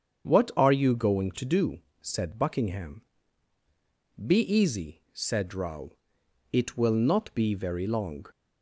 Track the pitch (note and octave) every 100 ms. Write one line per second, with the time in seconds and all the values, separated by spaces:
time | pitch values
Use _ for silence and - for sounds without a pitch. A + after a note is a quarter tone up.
0 | _ _ - F3 A#3+ - C3+ C#3 C3+ A#2+
1 | G#2+ G2 F#2+ - B2+ F3+ C#3+ C#2 _ _
2 | - - F2 A2 D3 - A2 G2 E2 E2+
3 | _ _ _ _ _ _ _ _ _ _
4 | _ - G#2+ G3+ G3+ G#3+ F#3+ G#2+ D#2 -
5 | _ - - A2 F#2 F#2+ F2 D#2 C#2 _
6 | _ _ _ _ _ B2 A#2+ - A#2 A2
7 | A#2+ G3+ - - A2 G2 F#2 F2 G2 A2+
8 | F#2+ D2 - _ _ _